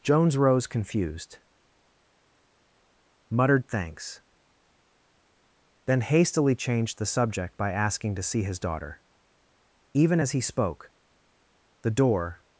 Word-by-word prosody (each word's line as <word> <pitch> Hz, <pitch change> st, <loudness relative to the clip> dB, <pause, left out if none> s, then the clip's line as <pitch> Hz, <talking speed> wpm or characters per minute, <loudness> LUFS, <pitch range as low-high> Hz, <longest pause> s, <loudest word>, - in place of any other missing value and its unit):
Jones 155 Hz, +1 st, +4 dB
rose 130 Hz, -2 st, +4 dB
confused, 100 Hz, -8 st, -5 dB, 1.9 s
muttered 130 Hz, +2 st, +4 dB
thanks, 85 Hz, -9 st, -7 dB, 1.7 s
then 130 Hz, -1 st, +3 dB
hastily 155 Hz, 0 st, +4 dB
changed 115 Hz, -2 st, -2 dB
the 110 Hz, -, -3 dB
subject 100 Hz, -5 st, -1 dB
by 100 Hz, 0 st, -2 dB
asking 105 Hz, +1 st, -1 dB
to 95 Hz, -1 st, -7 dB
see 110 Hz, +4 st, -1 dB
his 95 Hz, -1 st, -5 dB
daughter. 80 Hz, -5 st, -7 dB, 0.9 s
Even 165 Hz, +4 st, +5 dB
as 145 Hz, -4 st, +1 dB
he 135 Hz, -, 0 dB
spoke, 120 Hz, -, -3 dB, 0.9 s
the 115 Hz, -, 0 dB
door 90 Hz, -8 st, +1 dB
115 Hz, 105 wpm, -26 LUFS, 95-135 Hz, 1.9 s, Even